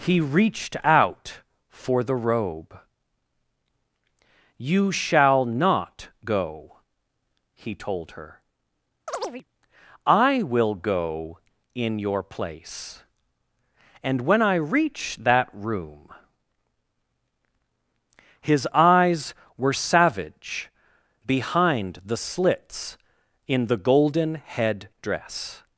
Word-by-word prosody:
He 175 0 +2
reached 175 +8 0
out - - +3 0.3
for 125 -1 -2
the 135 +1 -2
robe. 115 -9 -3 1.8
"You 190 - +1
shall 135 -5 +4
not 125 +12 -1 0.2
go," - - -4 0.8
he - - -10
told - - -8
her. - - -17 1.6
"I 260 -2 +5
will 115 - 0
go 80 -2 -4 0.3
in 115 -3 -3
your 100 -1 -3
place. - - -11 1.0
And 130 -1 -1
when 200 - +4
I 195 -3 +3
reach 275 - -1
that 125 0 +3
room..." 95 -8 -9 2.3
His 150 -4 +1
eyes 175 -3 +5 0.2
were 135 +2 0
savage 170 - +1 0.6
behind 130 - 0
the 115 +4 -4
slits 180 +7 -3 0.5
in 130 -3 0
the 120 - +1
golden 150 +5 +2
head 110 -8 -4
dress. - - -7
130 Hz, 85 wpm, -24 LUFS, 110-170 Hz, 2.3 s, I